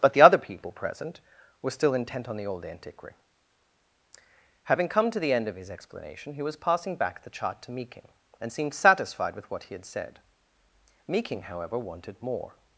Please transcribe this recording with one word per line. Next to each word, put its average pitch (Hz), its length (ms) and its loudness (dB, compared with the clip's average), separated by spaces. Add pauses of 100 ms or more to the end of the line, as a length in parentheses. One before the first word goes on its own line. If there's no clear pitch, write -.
But 135 120 6
the 143 100 10
other 175 160 12
people 90 320 -10
present - 500 -8 (400)
were 131 160 -4
still 143 160 4
intent 123 340 -4
on 113 80 -6
the 104 120 -6
old 90 180 -6
antiquary. - 480 -14 (1500)
Having 170 260 2
come 226 220 2
to 226 80 -4
the 156 120 0
end 117 160 2
of 101 80 -6
his 92 140 -14
explanation 85 640 -14
he 143 80 -10
was 151 140 -6
passing 170 420 -2
back 90 260 -4
the - 60 -16
chart - 340 -6
to - 80 -14
Meeking, 123 360 -12 (320)
and 117 120 -8
seemed 147 260 -6
satisfied 107 600 2
with - 160 -14
what 92 140 -8
he 101 100 -14
had 92 100 -14
said. - 360 -10 (880)
Meeking, 165 340 -4
however, 87 340 -8
wanted 98 440 -8
more. 120 380 -8 (180)